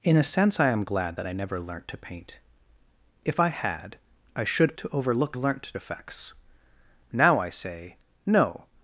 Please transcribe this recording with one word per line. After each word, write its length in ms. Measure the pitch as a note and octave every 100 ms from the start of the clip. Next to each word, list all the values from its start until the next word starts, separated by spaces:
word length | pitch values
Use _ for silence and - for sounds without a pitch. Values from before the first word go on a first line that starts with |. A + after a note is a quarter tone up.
In 140 | F3 D#3+
a 60 |
sense 360 | D3 - G3+ G3
I 100 | C#3
am 140 | A2
glad 340 | G2+ G2 F2
that 120 | F2 F#2
I 60 |
never 260 | F#2 G2 F#2
learnt 300 | F2 E2+ -
to 80 | -
paint. 420 | - F2 F2+ - _ _ _ _ _ _ _ _
If 120 | - -
I 100 | E3+
had 480 | - G2+ D#2+ E2+ - _ _ _
I 120 | -
should 320 | A2+ - D#3+ -
to 140 | -
overlook 440 | C#3+ B2+ A#2+ C#3+ B2+
learnt 360 | C3+ C3+ -
effects. 600 | - - - - - - - - _ _ _ _ _ _
Now 280 | A2+ D#3+ C3+
I 100 | F2
say, 480 | - F#2 E2+ F2 - _ _ -
"No! 400 | G#3 G#2+ - - _